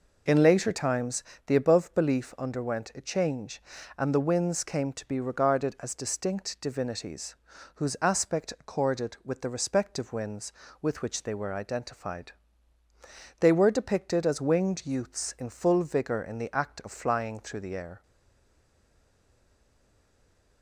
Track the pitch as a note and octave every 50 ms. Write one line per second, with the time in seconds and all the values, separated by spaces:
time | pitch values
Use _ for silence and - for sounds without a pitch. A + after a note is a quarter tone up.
0 | _ _ _ _ _ - D3 D3+ D3+ D#3+ F3+ F#3+ - A3 F#3+ - - C3 B2+ B2
1 | A#2+ B2 B2+ - - - - - _ - C#3 C#3 C3+ D#3+ D#3+ F3 E3+ - _ F3+
2 | E3 C#3+ C3+ B2+ B2 - - - C3 B2+ B2 B2+ A#2+ A#2+ A#2 A2+ A2 - - C3+
3 | - - - F#3+ F3+ D#3+ C#3 B2 G#2+ - - - _ - - - - - - -
4 | C3+ C#3+ C#3 C#3+ C#3 D#3+ F3 F3 F3 F3 E3+ - - - - D3+ C#3 C#3 C3 -
5 | - _ C3+ C3 B2 B2+ B2 - C3+ C#3 C#3 C3 C#3 C3+ - - - B2 - -
6 | C3+ - - - - F#3 F#3+ G3 - - - _ - C#3+ B2+ C3+ B2+ B2 A2+ -
7 | - G2 D#2 C2 - - - _ _ _ - - - - _ - D3+ C#3 B2+ -
8 | - F3+ G3 - - _ F3 D#3 - - - _ _ - - D3+ C#3 C3+ C3+ B2
9 | A#2+ A#2 - _ _ C3 C3 - - B2+ B2 A#2+ - - - G3 G3+ - _ -
10 | A#2+ - - A2+ G#2+ G#2 G#2 G#2 - - _ - - - - _ - D#3 D3 -
11 | - A2+ - - _ A2+ G#2+ G2+ G#2 G2 F#2+ G2 G#2 - B2 B2 A#2+ - - -
12 | - G2+ F2 F2 E2+ - - _ _ _ _ _ _ _ _ _ _ _ _ _
13 | - - - - - - _ _ F3+ E3 E3 E3+ G3 G#3+ G#3+ C4 - - G#3 F3+
14 | - - F3+ E3+ E3 E3 C#3+ - C3+ C#3+ D#3+ F3 F#3 F#3+ F#3 - - C#3 C3+ C3
15 | A#2+ - - - - - - - B2+ A#2 - - - F3 F3 F3+ F3 D3+ - C#3
16 | C3 - A#2+ A2 - - A2 A2+ A#2 - - C3+ C#3+ - - - - - - -
17 | - B2 A#2 A#2 A2+ A2 A2 A2 - - - G#2+ F#2+ F#2 F#2+ F#2 F2 E2+ F#2 -
18 | _ _ _ _ _ _ _ _ _ _ _ _ _ _ _ _ _ _ _ _
19 | _ _ _ _ _ _ _ _ _ _ _ _ _ _ _ _ _ _ _ _
20 | _ _ _ _ _ _ _ _ _ _ _ _